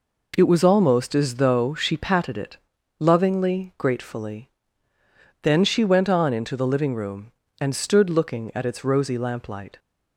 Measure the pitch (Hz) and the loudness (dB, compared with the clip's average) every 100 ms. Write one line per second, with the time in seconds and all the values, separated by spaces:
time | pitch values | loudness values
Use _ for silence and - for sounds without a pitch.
0 | _ _ _ - 170 170 180 208 165 123 | _ _ _ 2 4 6 6 6 4 2
1 | - 143 143 120 131 123 123 156 - 165 | 2 -2 -2 0 2 2 -2 -4 -6 -6
2 | - 185 170 104 - - _ _ _ _ | -2 -2 -2 -10 -10 -16 _ _ _ _
3 | 156 170 190 190 185 185 185 _ 135 120 | 2 4 2 0 -2 -4 -8 _ -2 -2
4 | - 117 107 107 127 _ _ _ _ _ | -6 -10 -10 -12 -16 _ _ _ _ _
5 | _ _ _ _ 156 156 202 - 214 185 | _ _ _ _ 0 2 2 2 2 2
6 | 190 180 156 113 113 127 131 139 147 117 | 4 2 2 -2 -4 -4 -2 0 -2 -4
7 | 101 98 110 _ _ _ 139 131 - 202 | -6 -10 -14 _ _ _ -6 -6 2 2
8 | 190 160 156 120 110 - 123 - 131 139 | 4 0 -2 -8 -8 -6 -6 -4 -2 0
9 | 135 120 123 120 123 101 98 - _ _ | 0 -4 -4 -6 -8 -12 -12 -20 _ _
10 | _ | _